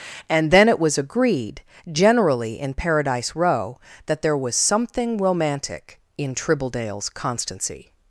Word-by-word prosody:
And 160 -1 +2
then 200 +4 +9
it 230 - +3
was 155 -3 +2
agreed 145 - -1 0.3
generally 155 - +3
in 140 -1 -6
Paradise 140 -7 -1
Row 160 -6 -1 0.3
that 155 0 -3
there 155 -2 +1
was 125 -4 -4
something 235 +2 +1
romantic 165 -7 -3 0.2
in 140 -3 -6
Tribbledale's 120 -9 -3
constancy. 115 -7 -6
150 Hz, 125 wpm, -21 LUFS, 130-185 Hz, 0.3 s, then